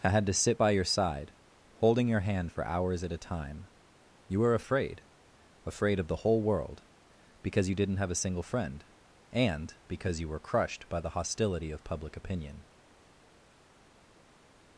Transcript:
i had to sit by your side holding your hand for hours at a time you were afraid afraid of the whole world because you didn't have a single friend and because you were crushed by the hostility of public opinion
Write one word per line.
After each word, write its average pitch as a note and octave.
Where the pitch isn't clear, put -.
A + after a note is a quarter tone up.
i F#2+
had G#2
to F#2+
sit -
by G#2+
your G2
side D#2+
holding A#2
your A2
hand F#2
for C2+
hours F2+
at E2+
a E2
time D#2+
you F#2+
were A#2
afraid A#2
afraid G2+
of D#2+
the E2
whole A2+
world G2+
because F#2+
you F#2+
didn't G2
have G2
a F2
single F2+
friend D#2
and E2+
because F2
you E2
were D2+
crushed -
by E2+
the E2
hostility F2
of D2+
public D2+
opinion D2+